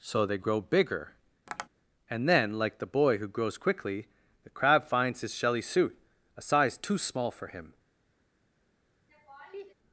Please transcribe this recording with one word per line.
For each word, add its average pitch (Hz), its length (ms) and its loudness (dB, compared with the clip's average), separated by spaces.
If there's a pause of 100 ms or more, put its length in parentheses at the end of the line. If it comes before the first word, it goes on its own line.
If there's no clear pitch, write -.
So 107 220 2
they 98 140 -2
grow 107 240 0
bigger; 104 560 0 (920)
and 120 200 -2
then, 117 240 4
like 110 260 -2
the 104 80 -6
boy 135 300 2
who 104 100 -6
grows 110 300 -4
quickly, 110 500 -4 (380)
the - 40 -20
Crab 143 360 2
finds 123 340 0
his - 160 -8
shelly 120 260 0
suit - 380 -2 (380)
a - 40 -18
size 147 360 2
too - 200 -2
small 123 320 -4
for 98 200 -10
him! 80 240 -14 (2250)